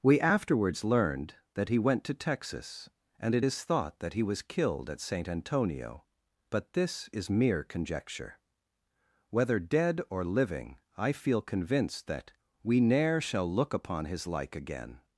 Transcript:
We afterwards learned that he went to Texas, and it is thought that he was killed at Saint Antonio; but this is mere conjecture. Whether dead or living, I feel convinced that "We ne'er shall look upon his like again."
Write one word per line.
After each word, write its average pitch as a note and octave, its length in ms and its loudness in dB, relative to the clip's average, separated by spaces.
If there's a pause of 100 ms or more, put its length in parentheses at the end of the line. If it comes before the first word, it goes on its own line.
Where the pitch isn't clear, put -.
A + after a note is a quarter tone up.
We C#3 160 8
afterwards D3 640 2
learned F2 520 2 (180)
that G2+ 160 -2
he A#2+ 80 4
went A#2 280 2
to C#3+ 100 -4
Texas, - 760 -8 (300)
and A2+ 160 0
it B2 100 4
is C3+ 220 0
thought A2 380 -2
that E2+ 120 -4
he G#2+ 100 0
was G2+ 200 -2
killed E2 480 -2
at D2 100 -8
Saint F2 260 -4
Antonio; E2+ 800 -2 (460)
but - 240 -4
this - 400 -2
is G2+ 160 -6
mere G#2 340 2
conjecture. - 760 -6 (920)
Whether A#2 280 2
dead D#3+ 520 2
or F#2 120 -2
living, F2 560 -2 (200)
I A#2 140 0
feel B2 280 0
convinced G2 680 -2
that D2 240 -6 (320)
"We A#2+ 160 4
ne'er D3+ 400 4
shall F#2+ 280 0
look G#2 240 0
upon E2 340 -4
his E2 200 -6
like D2+ 300 -6
again." C2 440 -10 (180)